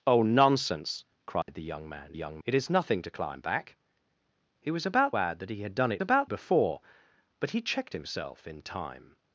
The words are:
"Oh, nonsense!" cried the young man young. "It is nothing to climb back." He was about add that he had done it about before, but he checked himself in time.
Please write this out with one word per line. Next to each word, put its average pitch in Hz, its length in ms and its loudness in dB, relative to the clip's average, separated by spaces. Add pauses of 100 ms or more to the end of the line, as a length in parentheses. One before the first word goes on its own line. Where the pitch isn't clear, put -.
"Oh, 123 160 8
nonsense!" 120 800 4 (200)
cried - 280 -4
the 90 80 -10
young 78 260 -8
man 73 260 -14
young. 78 320 -8
"It 123 100 0
is 135 160 0
nothing 131 320 2
to 85 80 -12
climb 71 300 -6
back." - 360 -6 (840)
He 147 100 -6
was 165 160 -4
about 254 300 2
add 85 240 0
that 98 100 -10
he 104 120 -6
had 101 120 -8
done 127 180 2
it 98 120 -2
about 269 280 2
before, 101 560 2 (580)
but 139 120 -2
he 233 100 -2
checked - 340 -6
himself 73 540 -8
in 78 140 -12
time. 67 540 -10 (200)